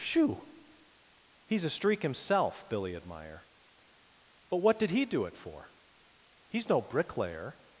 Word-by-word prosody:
"Phew! 320 -3 +3 1.0
He's 220 -4 0
a 155 - 0
streak 205 +7 +2
himself," 175 +6 +1
Billy 95 -5 -3
admire. 80 -2 -14 1.0
"But 180 - +1
what 220 +4 +5
did 215 -2 +2
he 255 +9 +3
do 365 +8 -1
it - - -11
for? - - -15 0.8
He's 230 0 -3
no - - +4
bricklayer." - - -3
195 Hz, 130 wpm, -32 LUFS, -, 1.0 s, what